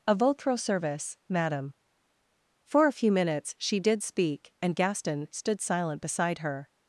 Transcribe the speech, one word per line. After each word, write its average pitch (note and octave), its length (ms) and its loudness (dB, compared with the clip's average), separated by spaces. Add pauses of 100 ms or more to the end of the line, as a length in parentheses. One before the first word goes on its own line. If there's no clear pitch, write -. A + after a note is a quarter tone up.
"A G#3+ 80 4
votre B3+ 420 2
service, E3+ 600 -4 (120)
Madame." D3+ 440 -2 (920)
For D4+ 220 4
a C#4 60 2
few A3 180 2
minutes F3 460 0
she - 220 0
did G#3+ 240 2
speak, - 600 -2
and F3 140 0
Gaston E3+ 560 -2
stood - 280 -4
silent E3+ 420 -2
beside E3+ 380 -4
her. C#3+ 300 -6 (180)